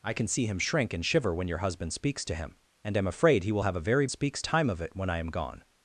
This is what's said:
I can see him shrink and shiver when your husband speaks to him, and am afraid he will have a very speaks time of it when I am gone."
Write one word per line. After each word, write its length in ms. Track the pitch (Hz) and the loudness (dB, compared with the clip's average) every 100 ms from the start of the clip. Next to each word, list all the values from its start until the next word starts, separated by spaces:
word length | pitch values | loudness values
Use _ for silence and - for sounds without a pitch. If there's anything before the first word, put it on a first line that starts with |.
I 100 | 104 | -4
can 140 | 113 110 | -2 0
see 200 | - 113 | 0 0
him 120 | 92 | 0
shrink 340 | - 160 117 | 0 0 0
and 120 | 87 | -2
shiver 280 | 87 165 113 | 2 2 2
when 140 | 82 90 | 0 -2
your 120 | 82 | 0
husband 340 | 98 85 82 | -2 -2 -6
speaks 320 | - 143 135 | -4 -4 -4
to 100 | - | -6
him, 200 | 82 78 - _ _ | -6 -6 -12 _ _
and 140 | 110 101 | -2 0
am 100 | 95 | 0
afraid 360 | - 165 117 | 4 6 6
he 80 | 95 | 4
will 120 | 104 | 0
have 140 | 98 90 | 0 0
a 60 | |
very 240 | 85 131 135 | 0 2 0
speaks 320 | - 143 - | -2 -4 -4
time 260 | - 160 143 | 0 2 2
of 120 | 82 | 0
it 140 | 82 95 | -6 -4
when 140 | 95 | -2
I 80 | 85 | -2
am 100 | 80 | -2
gone." 380 | 85 67 - _ _ | -4 -6 -10 _ _